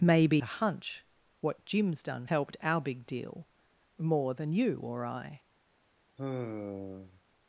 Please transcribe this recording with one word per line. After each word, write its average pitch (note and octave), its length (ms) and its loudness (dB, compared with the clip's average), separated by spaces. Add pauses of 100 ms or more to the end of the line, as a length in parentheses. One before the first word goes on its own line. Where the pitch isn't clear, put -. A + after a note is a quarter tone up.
Maybe D#3+ 380 8
a A#2+ 40 -4
hunch - 600 -4 (360)
what - 220 -2
Jim's F#3+ 380 0
done B2 240 -6
helped C#3+ 360 0
our D#3+ 200 2
big B2+ 260 -6
deal - 400 -8 (500)
more D3 380 2
than D3+ 160 -4
you G3 320 2
or A#2+ 220 -6
I. B2+ 380 -10 (2000)